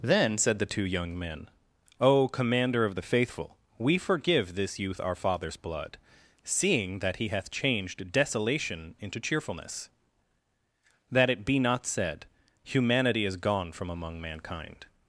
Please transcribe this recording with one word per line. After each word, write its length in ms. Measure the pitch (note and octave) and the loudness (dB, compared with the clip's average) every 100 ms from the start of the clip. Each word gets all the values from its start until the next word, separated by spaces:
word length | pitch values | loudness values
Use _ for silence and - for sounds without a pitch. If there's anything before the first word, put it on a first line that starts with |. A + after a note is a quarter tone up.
Then 360 | A#2 G3+ B2 G#2+ | 4 4 4 4
said 200 | B2 G#2+ | 2 2
the 80 | |
two 180 | G#2 - | 0 0
young 340 | F#2+ F2+ F2 F2 | 0 0 -2 -4
men, 300 | E2+ D#2 - _ _ _ _ _ | -6 -8 -12 _ _ _ _ _
"O 280 | C3 C#3 C3 | 6 6 4
Commander 580 | - A#2+ B2 B2+ A#2+ | 0 2 2 2 2
of 100 | A2 | 2
the 80 | F#2+ | 0
Faithful, 540 | - A#2+ B2 - - - _ _ | 2 2 2 -4 -12 -14 _ _
we 200 | A#2 F3+ | 2 2
forgive 560 | - F3 F3 D#3+ F2+ | 2 0 4 2 2
this 240 | F2+ F#2+ - | -4 -4 -2
youth 200 | F#2+ F#2 | -6 -4
our 160 | F#2 | -4
father's 440 | F2 G2 F2+ D#2+ - | -2 0 -2 -4 -8
blood, 400 | E2 D#2 D2+ - _ - _ _ | -8 -6 -8 -14 _ -20 _ _
seeing 580 | - - F#3+ D3+ F#2 G2 | -6 0 2 2 0 -2
that 160 | F#2+ - | -4 -2
he 120 | A2+ | -2
hath 220 | G2 - | -2 -4
changed 600 | - C#3 A2+ F#2 - F#2 | -2 0 0 -4 -10 -2
desolation 840 | C3 C#3+ A2+ G#2+ D3+ - E2 D#2+ - | 0 2 0 0 -2 -4 -8 -12 -12
into 220 | G2+ A#2 | -10 -8
cheerfulness; 720 | - D#3 - F2 - - - _ _ _ _ _ _ _ _ _ _ _ _ | -4 -4 -4 -10 -8 -12 -14 _ _ _ _ _ _ _ _ _ _ _ _
that 180 | B2+ B2+ | 4 4
it 160 | A#2+ | 2
be 140 | G#2 C3+ | 0 2
not 260 | B2 B2 - | 2 0 -2
said, 400 | - F2 D2 - _ _ _ | -2 -2 -4 -14 _ _ _
Humanity 600 | - C3+ A#2+ B2 B2+ A2 G2+ | -2 0 4 4 4 2 0
is 100 | F#2 | 0
gone 360 | G#2 G2+ E2+ | 0 0 -2
from 180 | - F#2+ | -8 -8
among 300 | F2 E2 E2 | -6 -8 -8
mankind." 680 | E2 D#2+ - E2+ - - - _ | -10 -10 -10 -10 -10 -16 -20 _